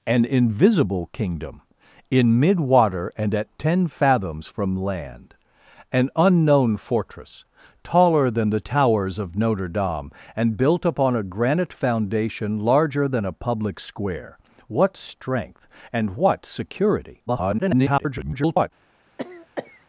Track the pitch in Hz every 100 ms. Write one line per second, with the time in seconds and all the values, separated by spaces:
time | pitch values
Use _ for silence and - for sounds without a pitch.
0 | - 120 117 131 120 104 196 202 104 95
1 | 85 - 95 85 76 - _ _ _ -
2 | _ 127 120 117 156 190 135 127 110 90
3 | 90 - 107 104 110 - 151 180 170 -
4 | 135 123 92 78 - - 98 95 98 92
5 | 69 58 - _ _ _ _ - - 127
6 | 127 - 185 175 151 143 120 104 - 117
7 | - - - - _ _ - _ - 175
8 | 180 156 131 117 107 107 - 139 131 110
9 | 95 92 95 92 113 101 92 95 95 78
10 | 73 - - - 117 107 135 170 175 147
11 | 131 123 95 92 120 160 180 - 127 117
12 | 101 107 110 - 104 107 107 135 156 139
13 | 139 127 98 87 127 113 107 90 - -
14 | 98 80 - - _ _ _ 110 190 -
15 | - - - 127 71 - _ - - 120
16 | 110 98 185 107 - - - - 202 120
17 | - - - 123 92 107 190 131 131 139
18 | 151 113 69 131 156 175 196 _ _ _
19 | _ - 359 349 330 - - -